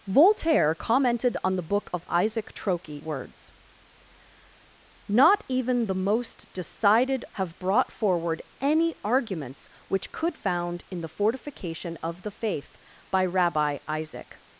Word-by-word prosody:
Voltaire 310 - +5
commented 240 +5 +2
on 185 0 +2
the 180 - -2
book 205 +5 -1
of 175 -1 -3
Isaac 215 +5 0
Troki 175 -6 -3
words: 150 -4 -5 1.5
"Not 320 - +6
even 255 -2 +1
the 190 - -1
most 210 +6 -1
decided 230 +8 +3
have 185 -4 -4
brought 195 +7 +2
forward 170 -6 0 0.2
any 320 +4 +3
arguments 190 - -1 0.2
which 195 -1 -2
could 330 0 -2
found 175 - -3
in 180 -3 -5
the 165 - -5
'Fortification 205 - -3
of 170 +2 -5
the 210 - -4
Faith' 205 -9 -4 0.4
by 190 -1 +3
Rabbi 165 -6 +1
Isaac." 155 0 -6
190 Hz, 125 wpm, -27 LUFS, 170-245 Hz, 1.5 s, Not